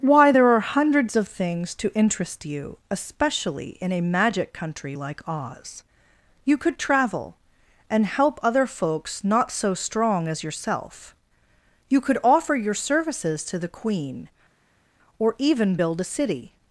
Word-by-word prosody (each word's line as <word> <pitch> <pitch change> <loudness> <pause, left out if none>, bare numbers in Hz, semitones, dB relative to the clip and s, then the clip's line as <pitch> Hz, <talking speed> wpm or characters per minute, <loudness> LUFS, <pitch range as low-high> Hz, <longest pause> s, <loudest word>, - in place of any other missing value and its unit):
Why, 285 +1 +9
there 260 -3 +8
are 235 -2 +6
hundreds 285 -2 +2
of 215 -3 +2
things 175 -2 -5
to 210 -2 -3
interest 215 -6 0
you, 145 -1 -9
especially 205 - -3
in 185 0 -3
a 180 -1 -1
magic 180 +3 +1
country 155 -4 -9
like 140 +1 -10
Oz. 160 -2 -9 0.6
You 290 +1 +3
could 335 0 -1
travel, 265 -5 0 0.5
and 220 -1 +3
help 280 +8 +1
other 260 +3 +3
folks 165 -1 -4
not 225 +5 +2
so 205 -3 -1
strong 195 -2 -1
as 160 0 -4
yourself. 155 -1 -7 0.7
You 275 -1 +4
could 270 -2 +1
offer 305 +5 +5
your 210 -5 -1
services 275 - -1
to 185 - -5
the 175 0 -6
Queen, 155 - -6 0.9
or 225 0 +2
even 230 - +2
build 165 -1 -1
a 185 - -2
city!" 180 - -4
210 Hz, 145 wpm, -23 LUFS, 175-265 Hz, 0.9 s, Why